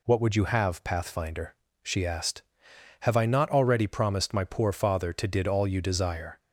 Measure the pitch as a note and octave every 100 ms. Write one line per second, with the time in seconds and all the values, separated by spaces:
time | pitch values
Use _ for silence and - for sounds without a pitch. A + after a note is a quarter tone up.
0 | - A#2 A2+ G#2 F#2 A#2 G2 F2 - F2+
1 | - - D#2+ E2 E2 _ _ _ - G2+
2 | F2 E2 - - _ _ - - - -
3 | - A2+ A2+ C3+ D3+ C#3+ B2+ A#2 G#2 -
4 | G#2+ G2 - G#2 F#2+ - G#2+ - G#2+ F#2
5 | F2 - G2 F#2+ F#2+ G2 G2+ F#2+ F#2 F2+
6 | F2+ E2 D#2+ - _